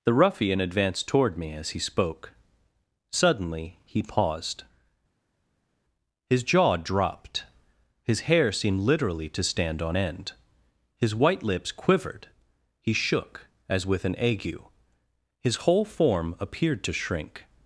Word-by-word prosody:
The 115 - +4
ruffian 120 - +4
advanced 95 +1 0
toward 130 - +3
me 80 -2 -7
as 75 +1 -6
he - - -7
spoke. 80 -1 -2 0.8
Suddenly 85 - +1
he - - -2
paused. - - -2 1.7
His 125 0 +4
jaw 175 - +5
dropped; 95 +4 -2 0.6
his 110 -2 0
hair 160 -7 +4
seemed 95 -1 0
literally 100 - +1
to - - -4
stand 80 -2 0
on 80 +3 -2
end; 95 -1 -3 0.6
his 115 -3 0
white 155 - +3
lips 90 -5 -2
quivered; - - 0 0.5
he 110 - -1
shook, 110 - -1 0.2
as 95 0 -1
with 95 -1 -1
an 90 -1 -1
ague; 120 -5 -1 0.8
his 120 -3 +1
whole 185 +5 +3
form 105 - +1
appeared 135 +9 -2
to - - -2
shrink. - - -5
100 Hz, 130 wpm, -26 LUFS, 90-125 Hz, 1.7 s, jaw